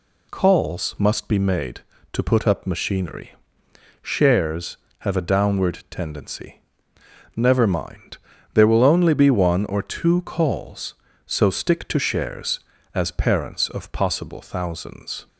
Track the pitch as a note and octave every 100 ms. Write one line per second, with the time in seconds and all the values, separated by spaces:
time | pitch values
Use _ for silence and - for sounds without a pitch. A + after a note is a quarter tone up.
0 | _ _ _ - G#3+ F3 D#2+ F2 - -
1 | G2+ - _ G2+ G2 F2+ C2 - _ _
2 | _ - - A2 - G2 - F2 - F#2+
3 | F2 G1+ - _ _ _ _ _ _ _
4 | - - C#3+ A2+ D#2+ E2 - - _ _
5 | G#2 F#2 F2 G2 G#2 G2+ F2+ F2 _ -
6 | D#2+ D2 - - - - _ _ _ _
7 | _ - - - A#2+ B2+ A2 E2+ G1+ -
8 | - - _ _ _ - G#2+ A2+ C3 F3
9 | E3+ C#3 C#3+ A2 F2+ F2 G#2 G2+ - -
10 | E3+ F3 F3 - D#3 F2 - - - _
11 | _ _ _ - G2+ - - E3+ - C#3+
12 | - F2+ B1 G1+ - - _ _ _ F#2+
13 | F2 - A#2+ F#2 C2 - - G2 - -
14 | F#2+ - E2 A1 - F#2 F2 E2 - G1+
15 | - - -